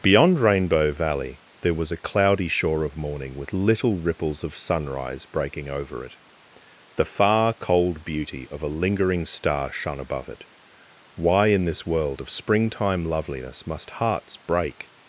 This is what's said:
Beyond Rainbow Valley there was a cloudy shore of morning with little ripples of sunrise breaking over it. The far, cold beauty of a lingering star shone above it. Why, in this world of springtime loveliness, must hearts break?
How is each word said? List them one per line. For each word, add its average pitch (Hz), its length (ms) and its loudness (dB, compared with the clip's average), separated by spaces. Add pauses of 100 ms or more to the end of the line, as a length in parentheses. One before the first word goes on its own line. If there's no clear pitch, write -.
Beyond 139 380 8
Rainbow 90 520 4
Valley 71 500 -4 (200)
there 85 140 2
was 80 160 -4
a 82 120 -8
cloudy 98 440 2
shore 80 360 0
of 71 140 -6
morning 73 380 -6
with 69 180 -8
little 104 460 2
ripples 82 440 -2
of 80 140 -8
sunrise 67 680 -4
breaking 73 420 -4
over 69 340 -8
it. 64 140 -16 (800)
The - 100 2
far, 110 480 2
cold 90 500 2
beauty 76 460 -6
of 73 120 -10
a 76 80 -4
lingering 90 560 0
star 71 480 -2
shone 71 260 -6
above 67 300 -8
it. - 160 -16 (680)
Why, 90 320 4
in 98 180 4
this 82 200 -2
world 78 360 -2
of 65 80 -8
springtime 107 760 0
loveliness, 78 640 -6
must 78 240 -8
hearts - 460 -4
break? 82 560 -4 (160)